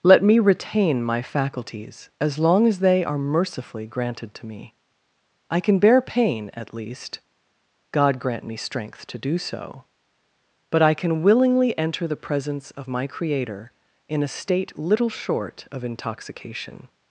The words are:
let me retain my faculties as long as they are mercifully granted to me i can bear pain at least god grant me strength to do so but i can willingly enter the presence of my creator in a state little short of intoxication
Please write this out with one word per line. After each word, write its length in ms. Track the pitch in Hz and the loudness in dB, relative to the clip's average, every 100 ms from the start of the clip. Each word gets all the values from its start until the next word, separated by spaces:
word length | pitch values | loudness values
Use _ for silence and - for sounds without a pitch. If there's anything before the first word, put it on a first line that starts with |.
let 200 | 180 185 | 8 8
me 160 | 202 226 | 8 6
retain 640 | 202 185 - 214 190 131 | 4 2 0 0 2 0
my 180 | 117 120 | 0 -2
faculties 880 | - 147 135 - - 107 104 - - _ | -2 -2 -2 -4 -10 -12 -12 -16 -20 _
as 200 | 151 139 | -4 2
long 260 | 160 190 | 4 4
as 140 | 226 185 | 4 4
they 240 | 185 185 | 2 2
are 140 | 180 147 | 0 -2
mercifully 680 | 139 156 185 - - 110 | 0 0 0 -6 -10 -10
granted 480 | 110 127 123 120 107 | -8 -4 -4 -4 -12
to 120 | - 113 | -12 -12
me 260 | 107 117 _ _ _ _ _ _ _ _ | -12 -14 _ _ _ _ _ _ _ _
i 100 | 175 | -2
can 180 | 196 196 | 2 6
bear 240 | 208 254 | 6 6
pain 480 | 254 247 220 113 104 | 4 0 0 0 -6
at 180 | - 113 | -10 -10
least 460 | 113 110 127 - - _ _ _ _ _ _ _ | -10 -10 -10 -14 -16 _ _ _ _ _ _ _
god 280 | 151 143 131 | 2 2 2
grant 240 | 131 117 | -4 -6
me 120 | 113 | -8
strength 500 | 113 - 127 107 - - | -10 -8 -8 -8 -14 -14
to 120 | 113 | -8
do 180 | 139 175 | -4 -4
so 480 | - 110 92 135 _ _ _ _ _ _ _ _ _ | -6 -10 -12 -14 _ _ _ _ _ _ _ _ _
but 100 | 160 | 4
i 140 | 156 | 4
can 260 | 156 175 160 | 4 0 2
willingly 560 | 175 233 254 254 254 - | 4 6 6 4 2 0
enter 300 | 160 - 165 | -2 -2 -4
the 80 | |
presence 560 | 151 - 147 139 143 - | -6 -2 -4 -2 -6 -8
of 160 | - 135 | -14 -6
my 180 | 123 | -4
creator 680 | 135 - 165 143 117 101 117 _ _ _ _ | -4 -4 -2 -2 -4 -8 -12 _ _ _ _
in 140 | 151 | -2
a 40 | 143 | -2
state 480 | - - 180 - | -4 -2 -2 -2
little 340 | - 156 214 233 | -6 -2 0 0
short 580 | - - 135 98 - - | -4 -4 -4 -4 -10 -12
of 120 | 131 | -8
intoxication 1040 | 120 117 113 107 - - 117 113 - - - _ _ | -6 -6 -8 -8 -12 -14 -12 -12 -12 -16 -20 _ _